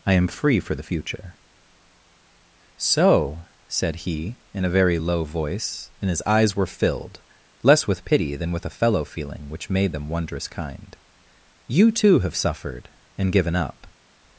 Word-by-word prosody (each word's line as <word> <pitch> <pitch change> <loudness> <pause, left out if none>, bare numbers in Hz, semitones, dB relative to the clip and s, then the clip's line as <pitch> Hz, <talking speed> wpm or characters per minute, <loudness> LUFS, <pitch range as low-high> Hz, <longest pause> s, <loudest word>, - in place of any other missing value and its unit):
I 95 - +4
am 90 -1 +4
free 135 +4 +2
for - - -4
the - - -10
future." - - -6 1.4
"So!" 80 +5 +3 0.2
said 80 - -1
he, 85 +6 -6
in 95 -2 -3
a 90 +1 +2
very 90 -2 +4
low 85 0 -1
voice, 75 -1 -5
and 95 - -2
his 85 -3 -1
eyes 110 -1 +4
were 95 -2 -1
filled, - - -3 0.4
less - - +7
with - - -2
pity 70 - +1
than 85 +3 -4
with 85 0 -4
a - - -12
fellow 115 -4 +2
feeling 75 -1 -10
which 80 +6 -9
made 95 -3 +1
them 75 0 -7
"wondrous 85 -1 -5
kind." - - -11 0.7
"You 210 - +6
too 210 -4 +6
have 90 -4 -3
suffered, 60 -1 -4 0.3
and 95 -1 0
given 90 -3 +2
up. 85 -7 -4
90 Hz, 165 wpm, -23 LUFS, 80-100 Hz, 1.4 s, less